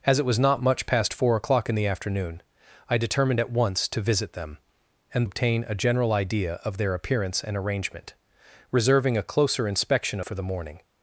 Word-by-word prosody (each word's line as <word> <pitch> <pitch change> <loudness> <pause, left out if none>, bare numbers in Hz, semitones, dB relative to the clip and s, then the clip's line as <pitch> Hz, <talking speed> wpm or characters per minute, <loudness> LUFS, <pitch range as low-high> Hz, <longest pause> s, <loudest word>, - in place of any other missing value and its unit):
As 135 -1 +5
it 145 - +1
was 120 -2 +2
not 135 -1 +3
much 130 0 +2
past 115 -4 +2
four 125 -4 +2
o'clock 120 +2 +1
in 115 - +1
the 105 -1 0
afternoon, 95 -3 -4 0.5
I 120 - +3
determined 125 +2 +1
at 115 +1 0
once 115 -6 +1
to 115 - -3
visit 110 -1 0
them, 80 -4 -10 0.6
and 120 -1 +1
obtain 115 +2 0
a 105 - -3
general 120 +2 +2
idea 100 -3 -1
of 105 -3 -5
their 100 -4 0
appearance 95 -1 -2
and 105 -1 -5
arrangement, 100 -1 -5 0.6
reserving 130 0 +4
a - - 0
closer 135 -5 +1
inspection 100 -2 0
for - - -7
the 95 - -6
morning. 90 -5 -7
110 Hz, 190 wpm, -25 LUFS, 95-125 Hz, 0.6 s, As